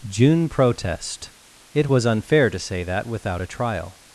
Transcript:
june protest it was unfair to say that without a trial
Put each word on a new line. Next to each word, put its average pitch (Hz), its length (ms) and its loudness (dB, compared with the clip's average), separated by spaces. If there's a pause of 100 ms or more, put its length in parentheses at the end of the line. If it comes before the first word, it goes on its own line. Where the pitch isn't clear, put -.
june 143 420 4
protest - 800 -2 (460)
it 147 140 2
was 127 180 2
unfair 117 440 2
to 92 80 -4
say 90 260 -6
that 90 220 -4
without 107 360 -6
a 92 80 -6
trial 90 500 -6 (180)